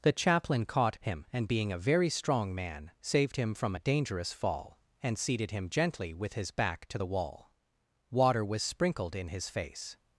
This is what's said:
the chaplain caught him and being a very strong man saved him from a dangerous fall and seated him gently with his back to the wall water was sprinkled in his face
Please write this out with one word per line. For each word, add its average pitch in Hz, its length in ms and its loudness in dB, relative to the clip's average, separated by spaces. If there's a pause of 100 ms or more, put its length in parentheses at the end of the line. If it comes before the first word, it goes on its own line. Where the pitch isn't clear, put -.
the 151 80 6
chaplain 160 540 2
caught 117 360 2
him 80 300 -4
and 120 160 -2
being 107 240 2
a 90 60 -2
very 151 320 2
strong 110 460 0
man 80 360 -6 (100)
saved 143 360 2
him 113 180 0
from 101 220 -2
a 92 60 -4
dangerous 131 520 0
fall - 480 -2 (240)
and 113 140 0
seated 113 340 -2
him 98 180 -4
gently 147 440 0
with 98 200 -4
his 101 180 -4
back 95 380 -2
to 110 100 -6
the 98 100 -2
wall 90 460 -4 (580)
water 123 340 4
was 104 180 -2
sprinkled 135 520 -2
in 90 140 -4
his 92 200 -6
face - 480 -8 (220)